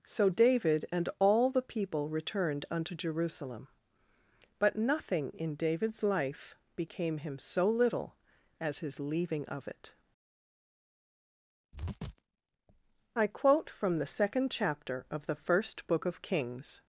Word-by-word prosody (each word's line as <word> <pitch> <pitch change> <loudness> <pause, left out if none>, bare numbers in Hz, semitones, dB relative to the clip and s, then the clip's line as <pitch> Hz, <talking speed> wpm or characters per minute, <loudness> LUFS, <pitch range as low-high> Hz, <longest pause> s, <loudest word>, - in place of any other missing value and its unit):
So 205 -3 +3
David 190 -7 +5
and 175 0 0
all 215 +6 +6
the 260 -1 +2
people 195 -12 -3
returned 155 -1 -2
unto 165 +1 -3
Jerusalem. 160 -7 -4 0.9
But 210 0 +4
nothing 215 - 0
in 160 -2 -5
David's 165 +9 -1
life 180 -9 -1 0.2
became 165 -2 -3
him 145 -2 -8
so 180 +7 +2
little 235 +2 +2 0.4
as 150 -3 -3
his 150 -3 -7
leaving 155 +1 -2
of 140 - -9
it. - - -12 3.2
I 220 -2 +4
quote 275 +8 +4
from 185 -5 -1
the 145 -2 -1
second 240 - +1
chapter 145 - -2
of 150 0 -6
the 155 - -2
First 175 +8 +1
Book 165 0 +1
of 180 -1 -3
Kings. 135 - -4
170 Hz, 125 wpm, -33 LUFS, 150-210 Hz, 3.2 s, all